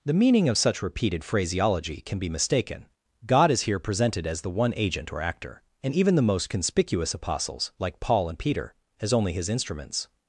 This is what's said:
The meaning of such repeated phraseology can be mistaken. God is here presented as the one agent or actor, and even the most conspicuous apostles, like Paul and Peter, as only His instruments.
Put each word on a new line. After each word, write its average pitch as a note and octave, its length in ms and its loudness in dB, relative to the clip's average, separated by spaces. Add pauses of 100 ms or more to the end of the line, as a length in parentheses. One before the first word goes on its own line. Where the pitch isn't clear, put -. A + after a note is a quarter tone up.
The C#3+ 100 0
meaning A3 360 6
of A2 80 2
such - 260 2
repeated F2+ 440 -2
phraseology F2+ 760 0
can G2+ 200 -6
be F2+ 100 -2
mistaken. D#2+ 560 -2 (400)
God C#3 260 6
is A2+ 120 0
here G2+ 160 0
presented G2+ 460 -2
as E2 140 -4
the F#2+ 100 -6
one A2 280 0
agent F#2 340 -2
or D2+ 80 -6
actor, E2 420 -8 (220)
and C3+ 100 -2
even F#3+ 220 4
the D#3 80 6
most G2+ 280 2
conspicuous F#2 680 -2
apostles, - 640 -6
like F#2 200 -4
Paul G2 300 0
and E2 100 -6
Peter, E2+ 380 -4 (260)
as A2 120 0
only G#2+ 180 2
His F2 180 -4
instruments. F2 600 -6 (200)